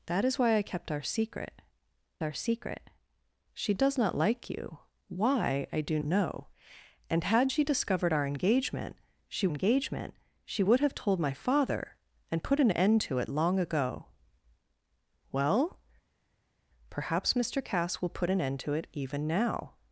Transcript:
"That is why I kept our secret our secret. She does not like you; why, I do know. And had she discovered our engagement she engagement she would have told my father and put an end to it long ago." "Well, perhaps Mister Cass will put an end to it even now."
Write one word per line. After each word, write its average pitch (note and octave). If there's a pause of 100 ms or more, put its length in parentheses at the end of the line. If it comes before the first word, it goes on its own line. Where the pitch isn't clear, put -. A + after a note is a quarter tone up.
"That F#3+
is C4
why A#3
I G#3
kept -
our D3
secret - (600)
our D#3
secret. - (640)
She -
does C4+
not G#3+
like F3+
you; - (300)
why, F3+
I D#3
do D3+
know. F3 (640)
And E3
had A#3
she D4
discovered F3+
our D3
engagement C#3+ (320)
she -
engagement E3+ (300)
she -
would A3
have C#4+
told F#3+
my C#3+
father B3 (340)
and E3
put C#4
an B3
end G#3+
to B2+
it A2+
long E3
ago." D3+ (1300)
"Well, E3+ (1120)
perhaps -
Mister B3
Cass F3
will F3
put F3
an F#3+
end C3+
to D3
it D#3
even C#3+
now." F3+ (180)